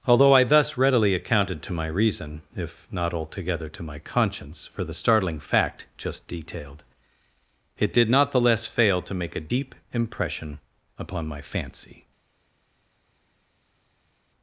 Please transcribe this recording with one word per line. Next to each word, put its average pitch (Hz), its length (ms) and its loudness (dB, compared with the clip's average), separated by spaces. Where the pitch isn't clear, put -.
Although 131 260 8
I 131 100 8
thus 143 340 2
readily 123 360 4
accounted 92 480 0
to - 120 -6
my 82 120 -2
reason, 80 560 -2
if - 360 -8
not 87 220 -2
altogether 82 560 -4
to - 140 -12
my 76 160 -8
conscience, 98 680 -4
for - 180 -8
the 80 120 -6
startling 95 440 2
fact - 460 -2
just - 320 -8
detailed, 76 560 -10
it 104 160 0
did 117 160 4
not 135 220 4
the 127 100 2
less 120 240 2
fail 98 380 2
to - 100 -8
make 90 220 -4
a 80 120 -6
deep 127 300 -4
impression 87 680 -4
upon 82 300 -4
my 76 140 -8
fancy. - 640 -8